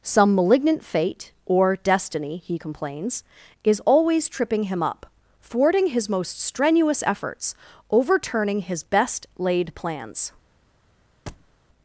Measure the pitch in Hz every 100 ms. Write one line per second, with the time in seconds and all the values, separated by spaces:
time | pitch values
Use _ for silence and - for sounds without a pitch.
0 | - 214 202 196 175 262 294 320 - 170
1 | 175 - - _ - 185 190 190 190 190
2 | - 156 147 175 - 170 156 151 147 143
3 | 208 - _ - - _ 214 208 214 277
4 | 330 330 - - 240 214 202 185 156 -
5 | - _ _ _ _ 240 285 392 381 240
6 | 202 190 175 - - - 294 330 311 285
7 | - 202 143 - - - - - _ 220
8 | 262 370 - 226 208 202 180 175 - 196
9 | 247 - - - 180 180 170 - 175 151
10 | 110 - - _ _ _ _ _ _ _
11 | _ _ - - _ _ _ _